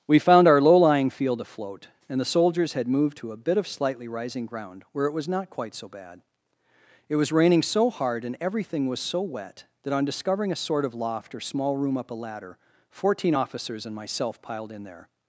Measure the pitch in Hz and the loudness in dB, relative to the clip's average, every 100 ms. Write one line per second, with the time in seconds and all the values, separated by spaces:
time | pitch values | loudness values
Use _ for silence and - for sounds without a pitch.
0 | - 151 175 180 175 143 147 180 165 143 | 6 4 8 8 10 8 8 8 8 6
1 | 131 - 131 120 110 - 101 95 - _ | 2 0 -2 -2 -6 -10 -10 -12 -18 _
2 | _ 131 127 170 175 170 165 143 120 135 | _ -6 0 4 4 2 -2 -2 0 0
3 | 147 143 117 110 117 196 180 - 135 123 | 0 -2 -12 -6 -2 -2 -2 -4 -4 -4
4 | 120 117 120 127 113 117 98 92 _ 143 | -10 -8 -6 -8 -8 -10 -12 -16 _ -2
5 | 143 160 147 185 190 - 110 - 104 101 | -2 -2 -4 -4 -6 -8 -10 -10 -16 -16
6 | 92 90 _ _ _ _ _ _ _ _ | -16 -20 _ _ _ _ _ _ _ _
7 | _ 151 147 156 170 170 - 214 240 - | _ -2 2 4 6 4 2 2 0 0
8 | 131 117 120 123 175 220 185 156 131 123 | -4 -4 -6 -6 -4 -4 -4 -4 -2 -4
9 | - 180 196 117 95 - - _ 139 139 | -4 -4 -4 -8 -12 -16 -20 _ -4 -2
10 | 143 135 - 196 208 160 - 151 135 117 | -2 -4 -4 -2 -2 -4 -2 -2 -2 -4
11 | 113 113 - 117 - 139 139 139 139 131 | -6 -6 -8 -12 -8 -4 -4 -2 -2 -4
12 | 120 117 117 107 92 - _ _ _ - | -6 -10 -10 -12 -14 -20 _ _ _ -4
13 | 196 202 180 143 123 123 - 110 110 104 | -2 0 0 0 -2 -6 -10 -10 -10 -10
14 | 107 - 120 - - 113 110 107 101 85 | -10 -6 -6 -6 -10 -10 -10 -14 -16 -18
15 | - _ | -20 _